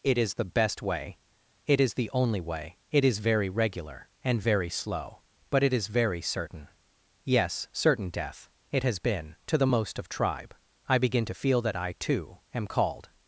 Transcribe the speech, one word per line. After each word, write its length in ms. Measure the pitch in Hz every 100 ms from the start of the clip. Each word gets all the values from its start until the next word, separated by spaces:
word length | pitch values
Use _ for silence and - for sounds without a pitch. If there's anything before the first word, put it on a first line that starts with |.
It 140 | 139 120
is 160 | 110
the 120 | -
best 360 | 101 - 107 -
way. 360 | 101 82 73 - _ _ _ _ -
It 120 | 139
is 140 | 131
the 160 | - 113
only 300 | 127 123 104
way. 360 | 82 80 78 - _
It 140 | 147
is 140 | 135 107
very 300 | 110 110 98
regular, 600 | 98 113 92 76 65 - _
and 180 | 131 120
very 280 | 113 104 87
slow, 500 | - - 87 69 - _ _ _
but 140 | 135
it 100 | 139
is 140 | 123 101
very 340 | 113 117 87
certain." 480 | - - 85 80 76 _ _ _ _ _
"Yes, 440 | - 123 87 - -
certain 380 | - 165 135 92
death. 400 | 87 73 - - _ _
It 120 | 139
has 160 | 131 98
been, 360 | 127 95 78 - -
to 100 | 147
the 100 |
most 340 | 135 120 107 -
of 80 | 92
tribe. 480 | - 101 78 - - _ _ -
I 120 | 131
begin 260 | 120 120
to 100 | 110
feel 260 | - 139 123
that 120 | 110
I, 180 | 90 90
too, 460 | - - 123 78 - _
am 120 | 127 104
called. 420 | - 92 76 - _